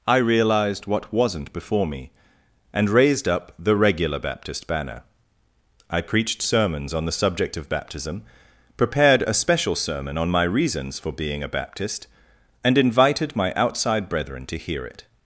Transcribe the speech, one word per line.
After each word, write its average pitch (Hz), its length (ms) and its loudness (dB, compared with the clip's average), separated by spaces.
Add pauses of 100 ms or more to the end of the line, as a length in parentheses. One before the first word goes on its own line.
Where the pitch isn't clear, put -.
I 123 100 4
realized 110 680 2
what - 260 -2
wasn't 98 400 0
before 101 320 0
me, 67 260 -8 (640)
and 104 160 2
raised 127 380 4
up - 320 -2
the 104 160 2
regular 82 440 2
Baptist 69 480 -8
banner. 69 360 -4 (840)
I 87 120 0
preached 110 400 -2
sermons 80 520 0
on 80 120 -2
the 82 60 -2
subject 92 460 -2
of 80 120 -10
Baptism, 80 540 -8 (540)
prepared 131 460 4
a 110 100 0
special 127 420 0
sermon 71 420 -6
on 82 120 0
my 87 140 2
reasons 87 560 -2
for 80 120 -6
being 73 320 -6
a 69 40 -8
Baptist - 600 -8 (560)
and 127 140 4
invited 135 580 4
my 92 200 0
outside 110 540 -2
brethren 69 380 -6
to 85 100 -8
hear 73 280 -6
it. - 180 -16 (220)